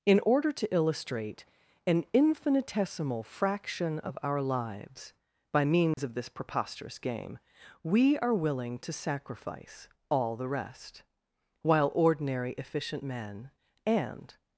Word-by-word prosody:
In 200 0 +9
order 280 +8 +4
to 215 -8 -4
illustrate 140 - -1 0.4
an 170 -1 +3
infinitesimal 245 - +2
fraction 175 - -2
of - - -8
our 145 0 0
lives 125 -2 -5 0.4
by 150 -1 +4
means 160 0 +3
of 125 -5 -5
this 125 -1 -5
preposterous - - -6
game - - -6 0.5
we 250 - +5
are 240 0 +2
willing 130 - -1
to 165 - -8
sacrifice 140 -6 -7 0.2
all 125 -6 +1
the 130 +2 -5
rest. 140 0 -7 0.6
While 155 -3 +5
ordinary 140 -7 +2
efficient 145 +2 -5
men 120 -2 -8 0.3
and 225 +1 -1
150 Hz, 120 wpm, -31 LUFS, 130-195 Hz, 0.6 s, In